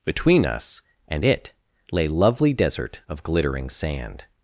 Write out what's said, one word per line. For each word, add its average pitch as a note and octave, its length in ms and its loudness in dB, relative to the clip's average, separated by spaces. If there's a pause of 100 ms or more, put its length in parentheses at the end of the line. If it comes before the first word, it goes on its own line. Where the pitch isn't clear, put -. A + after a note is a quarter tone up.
Between D#3 400 4
us - 360 -4 (260)
and D2+ 180 -4
it - 280 0 (400)
lay E2 160 0
lovely A#2 460 2
desert D2 560 -2
of D2 140 -10
glittering C#2 460 0
sand. C2 560 -6 (200)